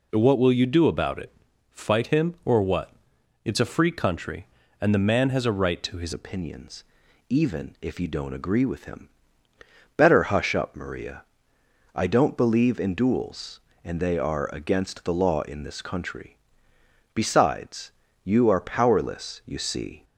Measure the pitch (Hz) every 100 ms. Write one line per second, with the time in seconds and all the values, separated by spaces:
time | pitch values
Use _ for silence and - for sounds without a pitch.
0 | _ 110 120 135 127 123 127 156 147 82
1 | 73 69 - _ _ _ _ - - 110
2 | 120 156 170 170 - 117 95 87 - _
3 | _ _ _ _ 117 107 117 - 170 165
4 | 98 85 - 85 - _ _ _ 104 104
5 | 101 117 135 131 120 98 90 85 - 87
6 | 85 - - 95 78 - - - _ _
7 | _ _ _ 135 151 76 - - 80 -
8 | 85 78 69 67 76 110 131 - - -
9 | - _ _ _ _ _ - _ _ -
10 | 156 135 - 98 - 95 - - 69 65
11 | 58 - _ _ _ _ _ _ _ -
12 | 92 117 143 - 120 113 123 113 95 92
13 | 127 87 50 - - - _ _ - 85
14 | 90 85 71 78 69 73 78 95 95 -
15 | - 87 92 78 - 73 69 - - 90
16 | 87 - - _ _ _ _ _ _ _
17 | _ - 110 156 92 57 - - - _
18 | _ _ 92 110 117 90 - - 120 95
19 | 65 - - - - - - - 50 -
20 | _